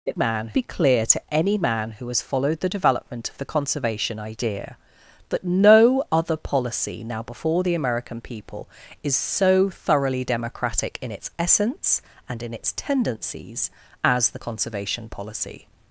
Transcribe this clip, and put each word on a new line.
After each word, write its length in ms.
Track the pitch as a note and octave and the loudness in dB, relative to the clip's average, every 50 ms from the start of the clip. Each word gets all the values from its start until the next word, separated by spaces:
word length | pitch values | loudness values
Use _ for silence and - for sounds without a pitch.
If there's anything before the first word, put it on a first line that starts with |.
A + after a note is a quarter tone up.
| _ | _
It 120 | - - | -6 -2
man 360 | F3+ C#3 A#2 A2+ A2 A2 A2 | 0 0 0 0 -2 -4 -2
be 100 | G#2 C4+ | -2 -2
clear 440 | - - - - E3+ C#3 B2+ A#2 A2+ | -2 -2 -2 2 4 6 6 4 4
to 140 | - - - - _ | 2 0 -2 0 _
any 260 | D3+ D#3 E3+ G3 G#3 | 0 2 2 2 2
man 360 | G#3 F3 B2+ A2+ A2+ A2 A#2 G#2+ - | 2 0 0 0 -2 -2 -6 -8 -8
who 100 | B2 A#2+ | -8 -4
has 140 | B2 - | -4 -4
followed 380 | - - - C3 C3+ D3 D#3+ D3+ | -4 -2 -2 0 2 0 0 0
the 80 | - F3+ | -2 -2
development 640 | G3+ G3 - C#3+ B2+ - - _ B2+ A#2+ A2+ - | -2 2 2 2 2 2 -4 _ -10 -8 -8 -10
of 80 | - - | -8 -8
the 60 | C3+ | -10
Conservation 760 | - - D#3 C#3+ - - C#3+ B2+ A#2 A2 G#2+ - - G#2+ G#2+ | -2 -2 -2 -2 -2 -4 -2 -2 -2 -2 -2 -4 -6 -4 -6
idea 580 | G#2+ A2 A2 - B2 A2+ G2+ G2 - - - _ _ _ _ _ - - - _ - _ | -8 -8 -6 -4 -2 -2 -2 -4 -6 -10 -14 _ _ _ _ _ -20 -20 -20 _ -6 _
that 140 | - - - | -4 -2 0
no 600 | F3+ F3+ F#3+ G3 G#3 A3 A3 A3+ B3 C4 C4+ - _ | 0 2 6 8 10 10 10 10 8 6 2 0 _
other 260 | - D#3+ E3 - D#3+ | 2 0 2 0 -2
policy 680 | - _ - - C3+ B2 A#2+ - - - G#2 F2+ G2 A2 | -4 _ 0 0 0 0 0 -4 -4 -6 -6 -6 -8 -6
now 180 | A2+ A#2 A2 | -6 -6 -6
before 400 | A2+ - A#2+ - - D#3+ D#3+ F3 | -6 -8 -12 -2 -2 0 2 2
the 120 | F3+ F#3 E3+ | 2 0 0
American 460 | E3 C#3+ B2+ A#2+ A#2+ - - A#2 A#2 | 0 0 0 0 -2 -4 -6 -10 -10
people 480 | - - B2 G#2+ - - - G#2 - - - - - - - _ - | -8 -10 -10 -10 -10 -10 -10 -10 -12 -12 -18 -20 -20 -20 -20 _ -4
is 120 | D3 C3 | -2 -2
so 540 | - - - - - G3 F#3 F#3 F#3+ G3 G3 | -2 -4 -4 0 2 4 6 6 6 4 2
thoroughly 540 | - - - - D#3+ C#3+ C#3 C3+ C3 C3 B2+ | 0 -6 0 2 2 2 2 0 0 -2 0
democratic 720 | - B2 A#2 A#2 A#2+ - - - A#2 - - - - _ - | 0 -2 -2 -2 -6 -4 -2 -2 0 0 -2 -2 -4 _ -8
in 120 | - A#2+ | -8 -8
its 180 | G#2+ - - - _ - | -8 -8 -10 -12 _ -4
essence 640 | F3 E3+ - - G#3 A3+ D4+ - - - - - - - - - _ - | 2 2 4 4 2 0 -2 -4 -4 -4 -4 -4 -6 -14 -20 -20 _ -8
and 140 | B2 A2+ | -8 -6
in 100 | A#2+ A2+ | -6 -8
its 200 | A#2+ - - - - | -8 -6 -8 -8 -8
tendencies 920 | - - - C#4 C4+ A#3 C3+ - - - - - - - - A2+ A#2+ - - - - - - - _ | -6 -2 0 0 2 2 0 -2 -4 -8 -10 -10 -10 -10 -10 -6 -6 -6 -8 -8 -18 -20 -20 -10 _
as 280 | - D3 B2+ B2 A#2+ - | 0 2 2 2 0 -2
the 80 | - | -4
Conservation 720 | - - A#2+ A2+ A2 - A2+ A2+ G2+ G2+ - - - A2+ A2 | -6 -8 -6 -6 -4 -6 -4 -4 -6 -4 -4 -6 -8 -8 -10
policy. 580 | - - G2+ G#2+ G#2 - - - - - - _ _ _ _ _ | -10 -10 -10 -10 -8 -8 -8 -8 -10 -14 -18 _ _ _ _ _